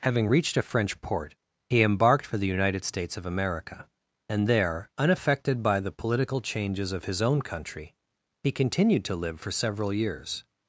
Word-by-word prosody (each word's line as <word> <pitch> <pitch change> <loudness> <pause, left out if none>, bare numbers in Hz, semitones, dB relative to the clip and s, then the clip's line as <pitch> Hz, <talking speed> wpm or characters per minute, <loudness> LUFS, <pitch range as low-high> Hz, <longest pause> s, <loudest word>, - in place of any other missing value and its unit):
Having 120 -4 +2
reached 155 +6 +3
a - - +4
French 110 -5 -2
port, - - -5 0.3
he 120 -2 +5
embarked 115 +6 +5
for 110 - -4
the 100 -1 -1
United 95 0 0
States 90 -2 -4
of 90 - -10
America, 90 -2 -5 0.4
and 105 -1 +1
there, 95 -9 +2
unaffected 140 -5 +2
by 100 -3 +2
the 95 - -5
political 130 +3 -1
changes 100 -3 -3
of 90 - -6
his 100 +1 -3
own 140 +5 +3
country, 85 - -10 0.5
he 140 - +1
continued 175 - +3
to 95 - -3
live 85 -2 -6
for - - -7
several 105 -3 -1
years. 105 -5 -3
105 Hz, 175 wpm, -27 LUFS, 95-130 Hz, 0.5 s, he